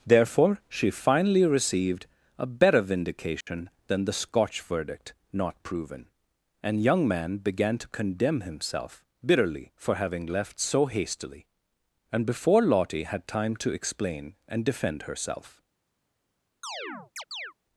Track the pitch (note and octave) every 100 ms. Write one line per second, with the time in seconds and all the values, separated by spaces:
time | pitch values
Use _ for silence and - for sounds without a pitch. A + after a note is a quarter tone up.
0 | - A#2 A2+ - E3+ G3+ _ - G#2+ -
1 | - C#3+ G3 F#3+ F3 C#3 - F#2 F#2 F2+
2 | - _ _ - C3 A#2+ F#3 C#3+ F#2+ F#2
3 | E2+ - E2+ D#2+ - F2 F2 _ _ G2
4 | G2 - - A#2 G#2 - - E2+ D2 C#2+
5 | - _ _ G2 F2 - - F2 D2+ C2+
6 | A#1+ _ _ _ _ _ G#2 G#2+ A2+ F3+
7 | C3+ F2 E2 G2+ G2 F#2 G#2 A#2 - -
8 | G#2 F2+ B2+ D3 F2 D2+ - D2+ B1 -
9 | _ _ B2 E3 F#2+ C#2+ C2 _ - F#2+
10 | F#2+ F2 E2 F#2 G#2 - - C3+ C#3 G#2+
11 | E2 - C#2 C#2 _ _ _ _ _ _
12 | _ A2+ A#2 A#2 - G#3+ A3 G2+ F2 D#2+
13 | D#2+ G2 - G#2+ A2 A2 A#2+ - - -
14 | G2 D2+ D2 - _ A2+ A2+ B2+ G2 D#2
15 | - C#2+ - - - _ _ _ _ _
16 | _ _ _ _ _ _ A#5 D#5+ A#5 A#3
17 | - - - - - C6 _